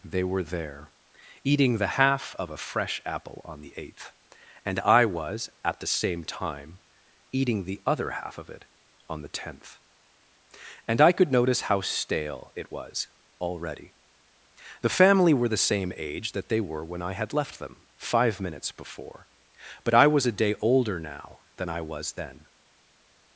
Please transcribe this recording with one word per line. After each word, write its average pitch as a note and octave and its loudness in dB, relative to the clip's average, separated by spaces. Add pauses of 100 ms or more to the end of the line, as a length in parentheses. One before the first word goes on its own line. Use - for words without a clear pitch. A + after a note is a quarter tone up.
They F#2 -2
were F#2 -2
there D2+ -8 (520)
eating C3+ 4
the G2 0
half C3+ 2
of F2 -6
a D2+ -8
fresh - -4
apple - -6
on D2+ -12
the D2 -16
eighth, - -14 (520)
and F#2+ -2
I A#2 6
was F2+ -4 (160)
at E2+ 0
the F2 -6
same F2 -2
time D#2+ -8 (520)
eating B2 0
the F#2+ -6
other A#2+ -2
half - -8
of D#2+ -12
it - -16 (440)
on D#2 -6
the D2 -12
tenth - -14 (1040)
and A#2+ 0
I D#3+ 10
could E3+ 4
notice B2 4
how G2+ 2
stale D2+ -4
it E2+ -10
was, C#2 -8 (320)
already. E2 -6 (880)
The A#2+ 2
family F#3 6
were B2 4
the A2 2
same G2 0
age D#2 -6
that G2 -4
they A2 2
were D#2 -4
when F2 -6
I F2+ -4
had G#2+ -4
left C#3+ -2
them C2 -12
five A#2 2
minutes E2+ -6
before, - -14 (560)
but A2 4
I B2+ 10
was D3+ 4
a A#2+ 4
day G#2 0
older A2+ 2
now D2+ -10 (160)
than F2+ -4
I E2+ -4
was D#2 -6
then. D2 -10 (880)